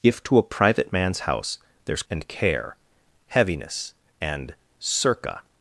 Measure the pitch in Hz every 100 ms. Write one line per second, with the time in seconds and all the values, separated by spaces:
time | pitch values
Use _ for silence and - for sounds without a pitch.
0 | 120 - - 127 - - 104 113 - 92
1 | 92 90 - 60 - - _ _ - -
2 | - 82 - - 101 67 57 - _ _
3 | _ _ _ 127 98 78 - - - _
4 | _ _ 78 73 65 - _ _ - -
5 | 131 117 - - _ _